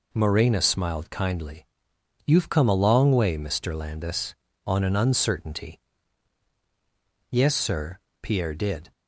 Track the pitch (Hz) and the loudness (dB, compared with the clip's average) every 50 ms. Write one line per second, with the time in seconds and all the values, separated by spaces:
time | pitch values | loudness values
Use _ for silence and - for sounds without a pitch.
0 | _ _ _ 110 107 104 101 107 113 123 113 92 - - - 98 90 85 82 78 | _ _ _ 0 2 4 4 4 4 4 2 2 0 -2 -2 -2 -2 -2 -4 -6
1 | 76 - - - 98 92 92 82 78 73 73 80 _ _ _ _ _ _ _ _ | -8 -10 -6 -4 -2 -2 -2 -4 -6 -10 -12 -16 _ _ _ _ _ _ _ _
2 | _ _ _ _ _ - 151 180 - - - 160 139 107 98 95 98 104 113 127 | _ _ _ _ _ 2 4 4 2 2 2 2 4 4 4 4 4 4 6 6
3 | 139 143 135 123 110 95 80 76 73 76 - - - 90 80 80 78 78 78 78 | 4 4 4 4 2 2 0 -2 -6 -6 -6 -6 -6 -6 -6 -6 -6 -8 -8 -6
4 | 82 82 85 - - - - _ _ _ _ _ _ 98 95 98 98 95 95 101 | -6 -6 -6 -6 -8 -10 -14 _ _ _ _ _ _ -2 0 0 0 0 0 2
5 | 113 131 127 - - 117 101 85 - 80 78 - - 78 - _ _ _ _ _ | 2 2 0 0 0 -2 -2 -4 -6 -10 -10 -10 -12 -12 -14 _ _ _ _ _
6 | _ _ _ _ _ _ _ _ _ _ _ _ _ _ _ _ _ _ _ _ | _ _ _ _ _ _ _ _ _ _ _ _ _ _ _ _ _ _ _ _
7 | _ _ _ _ _ _ - 120 131 151 - - - - 90 78 76 80 90 - | _ _ _ _ _ _ 0 2 2 2 2 0 -2 -2 -2 -2 -4 -6 -10 -14
8 | _ _ _ _ - - 107 95 85 80 78 78 104 101 87 76 - - _ _ | _ _ _ _ -4 -2 -2 -2 -2 -4 -4 -4 -2 -4 -4 -6 -8 -16 _ _
9 | _ | _